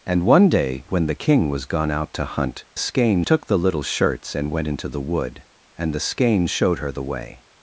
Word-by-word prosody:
And 90 -1 0
one 195 - +8
day 65 - 0
when 90 -3 +1
the 75 -1 -1
king 135 - +2
was 70 -2 -4
gone 80 0 -1
out 75 +1 -4
to - - -3
hunt, - - -5
skein 110 -9 +2
took 160 - +2
the 100 -4 +2
little 85 -5 0
shirts - - -1
and 75 +1 -3
went 80 0 -2
into 75 -2 -5
the 70 - -6
wood, 70 -4 -4 0.3
and 80 -2 -3
the 75 - -3
skein 110 -9 +2
showed 90 +1 +1
her 70 -2 -4
the 65 - -7
way. 65 -3 -8
80 Hz, 220 wpm, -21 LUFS, 70-95 Hz, 0.3 s, one